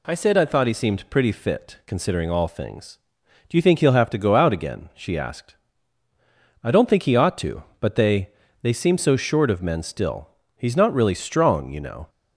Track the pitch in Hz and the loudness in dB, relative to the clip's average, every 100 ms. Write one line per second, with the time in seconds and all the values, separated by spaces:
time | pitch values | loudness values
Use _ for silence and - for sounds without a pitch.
0 | - 170 208 196 156 143 123 110 113 98 | -6 -2 2 2 2 0 0 0 -2 -2
1 | - 139 120 95 104 80 - - - 92 | -2 0 0 -2 -6 -6 -10 -20 -10 -6
2 | - 90 82 85 82 - 58 50 - - | -4 -4 -2 -2 -4 -6 -12 -14 -20 -20
3 | _ _ _ _ _ 170 180 165 147 127 | _ _ _ _ _ 2 2 4 4 4
4 | 117 107 104 110 160 92 76 53 80 - | 2 0 2 4 2 0 -6 -10 -16 -14
5 | - 82 64 - _ _ _ _ _ _ | -8 -6 -6 -12 _ _ _ _ _ _
6 | _ _ _ _ _ _ 117 175 247 196 | _ _ _ _ _ _ 2 4 4 2
7 | 147 120 170 - 78 - - _ 107 - | 4 4 2 0 -8 -8 -18 _ -2 2
8 | 107 101 95 _ _ _ 120 117 175 180 | 2 2 -2 _ _ _ -4 0 0 2
9 | - 135 - 151 143 90 87 82 - - | 2 0 0 0 0 0 -2 -4 -8 -6
10 | 87 50 - _ _ _ 120 131 220 135 | -4 -6 -14 _ _ _ -4 0 0 2
11 | 107 87 - 160 165 80 65 73 71 - | 0 0 -4 0 2 0 -4 -10 -10 -14
12 | 73 _ _ | -18 _ _